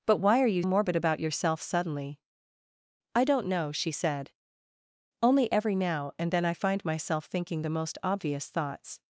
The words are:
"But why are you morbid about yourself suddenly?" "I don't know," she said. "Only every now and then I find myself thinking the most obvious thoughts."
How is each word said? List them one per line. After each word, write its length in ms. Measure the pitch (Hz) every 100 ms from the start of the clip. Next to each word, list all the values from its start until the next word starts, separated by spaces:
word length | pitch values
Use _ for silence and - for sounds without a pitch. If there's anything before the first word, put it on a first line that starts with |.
"But 120 | - 143
why 240 | 196 240
are 60 | 254
you 160 | 180
morbid 320 | 180 190 190
about 240 | 170 165 156
yourself 420 | 156 - 165 160
suddenly?" 580 | - 175 175 143 139 147 _ _ _ _ _ _ _ _ _
"I 80 | 240
don't 240 | 262 277 185
know," 240 | 185 151
she 200 | 151 165
said. 400 | - 160 143 135 _ _ _ _ _ _ _ _ _
"Only 300 | 240 277 254
every 240 | 214 214
now 380 | 190 180 156 143 -
and 140 | 170
then 140 | 175
I 80 | 175
find 300 | 170 196 196
myself 400 | 175 156 - 156
thinking 360 | - 180 175 160
the 80 | 156
most 280 | 160 160 -
obvious 460 | 180 196 151 143 -
thoughts." 500 | 170 143 - - - _